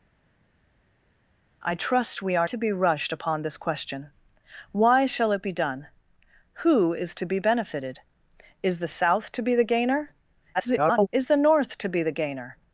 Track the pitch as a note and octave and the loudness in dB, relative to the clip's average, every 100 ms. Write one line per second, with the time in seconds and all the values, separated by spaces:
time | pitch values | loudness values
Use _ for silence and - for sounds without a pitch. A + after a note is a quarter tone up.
0 | _ _ _ _ _ _ _ _ _ _ | _ _ _ _ _ _ _ _ _ _
1 | _ _ _ _ _ _ - F3 - B3+ | _ _ _ _ _ _ -6 -4 0 0
2 | A#3 - F#3+ F3+ E3+ A3+ A3 F#3+ F#3 D3 | 0 -4 -2 0 0 -2 -4 0 0 0
3 | - E3 - D#3 D#3 - - D3+ - C#3 | -4 -4 -4 -2 -4 -4 -4 -4 -6 -10
4 | C#3+ _ _ _ _ - - G3+ A3+ B3+ | -12 _ _ _ _ -20 -10 2 4 4
5 | C4+ - A3+ G3+ G3 E3+ D3+ C3 D3 _ | 2 0 0 0 -2 -4 -4 -4 -14 _
6 | _ _ _ _ _ - E4 C#4 E3 E3+ | _ _ _ _ _ -2 2 4 4 0
7 | F3 - F3 F#3+ G#3+ A#3+ G3+ D3 C3 C3 | -6 -6 -4 0 0 0 -2 -8 -8 -12
8 | _ _ _ _ - _ F#3 E3+ E3 - | _ _ _ _ -20 _ -2 -2 -2 0
9 | F3 G3 - - A3+ A#3+ A#3 A#3 A#3+ C#4 | 2 2 -2 -4 0 2 2 2 2 0
10 | D4 _ _ _ _ - B3 B3 - A3+ | -4 _ _ _ _ -4 -2 2 2 4
11 | G3+ C4 B3+ D4 D4 D#4 B3+ - G3 F3 | 2 2 2 4 6 4 2 -4 -2 0
12 | D#3+ D3 D3 C3+ B2 - _ | 0 -2 -4 -4 -10 -16 _